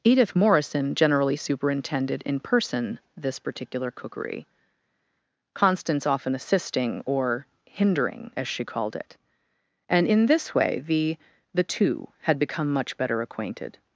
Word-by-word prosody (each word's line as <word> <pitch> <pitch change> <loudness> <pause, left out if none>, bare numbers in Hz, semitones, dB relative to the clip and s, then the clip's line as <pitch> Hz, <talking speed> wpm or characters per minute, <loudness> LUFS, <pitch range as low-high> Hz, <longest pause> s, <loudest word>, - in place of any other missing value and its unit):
Edith 240 -3 +6
Morrison 150 -8 +3
generally 140 -3 +4
superintended 140 -1 -2
in 140 -1 -2
person 235 - 0 0.2
this 135 -7 -4
particular 130 0 -6
cookery, - - -9 1.1
Constance 180 -7 +2
often 135 -2 +1
assisting 130 -4 -1
or 130 -1 -1 0.2
"hindering," 205 - 0
as - - -3
she - - -3
called - - -4
it - - -10 0.7
and 175 -1 +5
in 220 +1 +5
this 310 +3 +2
way - - +2
the 160 0 +1 0.4
the 180 0 +2
two 205 - 0
had 155 -5 +2
become 150 0 -1
much 135 -2 -2
better 115 -3 -1
acquainted. 115 - -7
145 Hz, 130 wpm, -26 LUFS, 135-190 Hz, 1.1 s, Edith